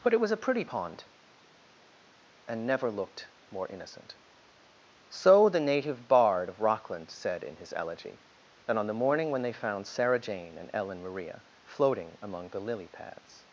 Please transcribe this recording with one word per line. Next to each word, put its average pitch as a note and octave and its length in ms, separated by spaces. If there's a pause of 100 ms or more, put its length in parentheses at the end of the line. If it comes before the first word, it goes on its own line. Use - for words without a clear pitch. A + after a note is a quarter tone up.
But A#3 100
it D#4+ 60
was G#3+ 120
a G#3+ 60
pretty A#3 280
pond, F2 420 (1400)
and A2+ 200
never C3 240
looked G2+ 380 (220)
more F#2+ 180
innocent - 480 (1000)
so G3+ 320
the F3 120
native C#3+ 480
"bard" G2 420
of F#2+ 120
Rockland G#2+ 500
said F2+ 340
in D2+ 140
his - 180
elegy E2 440 (460)
that A2 120
on G#2 100
the G#2+ 60
morning D3 360
when C3 120
they B2 100
found G2+ 340
Sarah B2 340
Jane F2 380
and E2+ 140
Ellen G2 300
Maria F#2 400 (240)
floating G#2+ 560
among F2+ 280
the G2+ 100
lily G2+ 280
pads. - 540 (100)